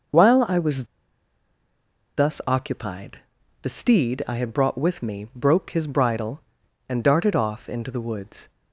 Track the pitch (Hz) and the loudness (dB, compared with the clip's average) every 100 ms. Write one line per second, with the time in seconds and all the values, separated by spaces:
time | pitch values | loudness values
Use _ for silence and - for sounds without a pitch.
0 | _ 151 208 254 233 180 156 135 123 _ | _ 6 6 6 2 0 0 -4 -8 _
1 | _ _ _ _ _ _ _ _ _ _ | _ _ _ _ _ _ _ _ _ _
2 | _ - 147 - - 131 - 123 110 90 | _ 0 0 0 -2 -2 -2 -6 -6 -10
3 | 101 - _ _ _ _ 127 - - 220 | -14 -20 _ _ _ _ -8 -2 2 4
4 | 120 131 - 120 120 127 135 - 160 - | 2 -4 -6 -4 -4 0 0 0 -2 -2
5 | 113 101 107 123 139 175 - 165 151 139 | -8 -8 -10 -2 2 2 0 -4 -2 0
6 | 123 113 110 147 _ _ _ _ - 123 | 0 0 -6 -8 _ _ _ _ -6 0
7 | 117 151 208 156 107 107 - 117 117 120 | 2 4 2 2 0 -4 -8 -8 -6 -6
8 | 117 107 98 - - _ _ | -6 -6 -8 -16 -20 _ _